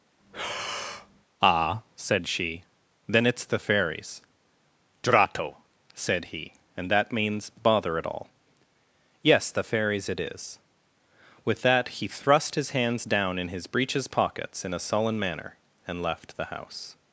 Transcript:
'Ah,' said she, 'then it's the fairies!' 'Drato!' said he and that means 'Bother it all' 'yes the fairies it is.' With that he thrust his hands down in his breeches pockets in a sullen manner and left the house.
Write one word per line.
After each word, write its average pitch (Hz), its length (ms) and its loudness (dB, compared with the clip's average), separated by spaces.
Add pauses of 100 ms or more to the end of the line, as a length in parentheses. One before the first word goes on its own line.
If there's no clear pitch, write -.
(1400)
'Ah,' 90 420 4 (120)
said 90 320 0
she, 85 380 -4 (420)
'then 113 200 4
it's - 180 0
the 113 140 0
fairies!' 95 640 -2 (800)
'Drato!' 95 540 4 (360)
said 90 320 -2
he 78 280 -12 (240)
and 90 140 -4
that 104 220 2
means 107 380 -2
'Bother 92 480 2
it 78 80 -6
all' - 220 -8 (920)
'yes 147 300 4
the 98 120 -2
fairies 104 460 0
it 92 120 -4
is.' - 400 -8 (840)
With 113 180 -2
that 127 380 2
he 104 80 -4
thrust - 480 2
his 143 140 -2
hands 120 340 0
down 101 340 0
in 90 120 -4
his 90 180 -8
breeches 131 400 -2
pockets - 560 -2
in 90 100 -4
a 85 60 -4
sullen 110 400 0
manner 85 380 -6 (280)
and 87 160 -6
left - 360 -4
the 80 80 -4
house. - 500 -14 (160)